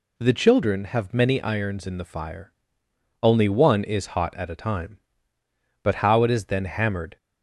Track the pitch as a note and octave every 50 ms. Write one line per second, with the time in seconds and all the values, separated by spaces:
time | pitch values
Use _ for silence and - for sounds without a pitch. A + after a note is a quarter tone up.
0 | _ _ _ _ A#2 B2 A#2+ - - A3 B3 C4 D#3 G#2+ G2 F#2+ F#2+ - - A#2+
1 | G#2 F#2 - A#2+ B2 B2+ C3+ - - G#2+ G#2+ G#2 G2+ G2+ G2+ G2 - F#2+ F#2 F2+
2 | F2 - - E2 D#2+ D#2+ E2 F2+ G2 _ _ _ _ _ _ _ _ _ _ _
3 | _ _ _ _ - A2+ A#2 A2+ G#2+ G2+ G2 A2 D#3 D#3 A2+ G2+ G2+ - G#2+ G2+
4 | - - - F#2 E2+ E2+ - - F#2 F2 E2+ - - A2+ G#2+ F2+ E2 E2+ G#2+ _
5 | _ _ _ _ _ _ _ _ _ _ _ _ _ _ _ _ _ G#2 F#2+ -
6 | - G2+ A2 A2+ A#2 A#2 B2 A2+ G2+ _ G2 F#2+ G2 F2+ - - A2 A2 G2 F2
7 | D#2+ D#2 - _ _ _ _ _